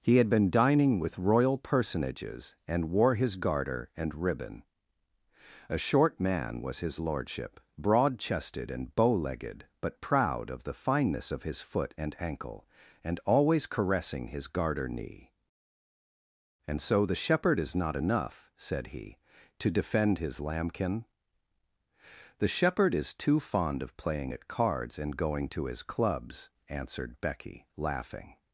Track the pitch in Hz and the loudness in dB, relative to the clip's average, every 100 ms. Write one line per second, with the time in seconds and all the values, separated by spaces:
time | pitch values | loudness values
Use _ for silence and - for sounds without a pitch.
0 | - 123 113 110 98 113 127 147 143 104 | 6 6 6 6 6 6 6 6 6 4
1 | 80 - 92 113 127 135 - 135 113 87 | 0 0 4 4 4 0 0 0 2 0
2 | 65 62 53 60 - - - 85 80 92 | -2 -4 -10 -10 -14 -18 -2 -2 2 4
3 | 123 110 123 92 90 73 67 64 58 - | 4 4 0 0 0 0 -2 -4 -8 -4
4 | 80 73 90 69 57 55 _ _ _ _ | -4 0 -2 -2 -6 -12 _ _ _ _
5 | _ _ _ _ - - - 82 - 135 | _ _ _ _ -20 -20 -6 -4 2 4
6 | 156 - 92 90 57 58 64 - 85 73 | 4 4 0 0 -2 -6 -6 -4 -6 -4
7 | 82 73 58 - 55 - _ - 101 113 | -2 -2 -4 -8 -10 -12 _ -4 2 4
8 | 139 123 - 85 - - 60 64 64 - | 4 -2 -4 -4 -4 -8 -8 -6 -4 2
9 | 113 104 69 62 60 50 - _ 85 - | 4 4 0 -6 -8 -12 -18 _ -6 -6
10 | - 139 101 62 55 65 - - - 143 | 0 2 2 -2 -6 -8 -8 -4 0 2
11 | 120 64 - 73 80 71 - 101 69 - | 2 0 -4 -6 -4 -8 -4 -4 -4 -4
12 | 78 - 85 69 62 52 _ _ - _ | -6 -4 -6 -6 -10 -12 _ _ -20 _
13 | 85 87 - 123 147 160 - - 95 92 | -4 -2 4 4 6 2 0 -2 2 0
14 | - 67 58 73 - 90 82 71 64 60 | -2 -6 -6 -8 -4 -2 0 0 -4 -6
15 | 53 - - _ _ _ _ _ _ _ | -8 -14 -20 _ _ _ _ _ _ _
16 | _ _ _ _ _ _ - 76 - 104 | _ _ _ _ _ _ -6 -6 2 2
17 | 101 90 - 160 185 120 69 92 82 69 | 2 0 0 0 2 0 0 -2 -2 0
18 | 82 113 64 - _ _ - 73 65 69 | 0 0 -2 -12 _ _ -6 -6 -6 -12
19 | 52 - _ - - _ 107 87 - 110 | -14 -18 _ -20 -20 _ 0 0 2 2
20 | 107 82 80 64 76 80 85 - 92 110 | 4 2 -2 -4 -4 -2 -4 -4 -4 -4
21 | - _ _ _ _ _ _ _ _ _ | -8 _ _ _ _ _ _ _ _ _
22 | - - - _ 104 - 175 180 190 80 | -20 -20 -20 _ 0 4 2 4 2 2
23 | - - - 151 - 101 80 69 67 - | -2 -2 2 2 2 0 0 -2 -6 -6
24 | 85 76 67 62 - - 113 69 58 - | -4 -2 -4 -8 -10 0 0 0 -4 -6
25 | 76 67 78 73 71 - 67 62 - - | -6 -2 -2 0 -4 -4 -6 -6 -8 -2
26 | 110 71 60 - - _ _ 71 65 - | 0 -2 -6 -16 -18 _ _ -8 -6 -8
27 | 62 60 80 - - - _ - 76 69 | -8 -6 -6 -6 -12 -16 _ -6 -4 -4
28 | 58 50 - - _ | -8 -14 -14 -20 _